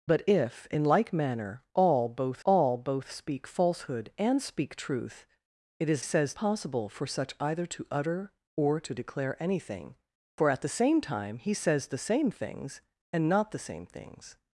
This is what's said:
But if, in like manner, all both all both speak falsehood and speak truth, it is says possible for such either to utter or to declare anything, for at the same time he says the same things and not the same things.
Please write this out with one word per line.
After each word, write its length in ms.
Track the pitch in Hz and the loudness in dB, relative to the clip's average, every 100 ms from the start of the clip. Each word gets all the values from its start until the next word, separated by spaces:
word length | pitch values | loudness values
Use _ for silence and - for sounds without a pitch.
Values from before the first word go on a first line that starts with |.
| - | 2
But 160 | 160 - | 0 4
if, 400 | 196 120 - - | 4 2 -4 -4
in 160 | 151 | 0
like 300 | 147 170 226 | 4 4 4
manner, 500 | 165 139 117 101 127 _ | 0 0 -2 -6 -8 _
all 360 | - 185 135 120 | 4 4 4 0
both 360 | 120 131 127 | -2 -4 0
all 340 | - 190 139 123 | 4 4 4 2
both 340 | 131 135 - | -2 -4 -4
speak 360 | - - 139 - | -12 -8 -8 -6
falsehood 640 | - 175 170 - 120 104 - | 0 2 0 -6 -6 -6 -2
and 240 | 214 269 | 0 0
speak 340 | - - 143 - | -2 -4 -4 -6
truth, 500 | - 127 110 - _ _ _ _ _ _ | -4 -4 -4 -12 _ _ _ _ _ _
it 100 | 156 | 0
is 140 | 147 | 0
says 340 | - 165 143 - | 2 2 2 0
possible 540 | 208 208 151 127 104 | -2 -2 -2 -4 -4
for 160 | - 139 | -6 -6
such 280 | - 135 - | -4 -6 -4
either 260 | 147 160 175 | -4 -2 -4
to 200 | - - | -8 -4
utter 420 | 143 151 175 202 _ _ - | -2 -2 -4 -6 _ _ 0
or 240 | 147 156 | 2 2
to 140 | - | -2
declare 480 | 123 120 - 135 - | -8 -6 -4 -4 -2
anything, 540 | 170 185 - 98 69 - _ _ _ - | -2 -2 -4 -10 -10 -18 _ _ _ 2
for 120 | 151 | 2
at 120 | 135 | 2
the 60 | 143 | -2
same 340 | - 247 320 | 2 4 4
time 360 | - 110 101 117 | 2 -4 -4 -6
he 160 | 202 | -4
says 340 | 208 - 147 - | 0 2 0 0
the 100 | 135 | -8
same 340 | - 240 277 | 0 0 0
things 500 | - 101 - 139 - _ _ _ | -2 -8 -6 -10 -12 _ _ _
and 180 | 165 160 | 0 2
not 220 | 196 214 | 2 0
the 80 | 147 | -6
same 260 | - 85 90 | -8 -10 -12
things. 520 | - - - - - _ | -14 -16 -18 -20 -20 _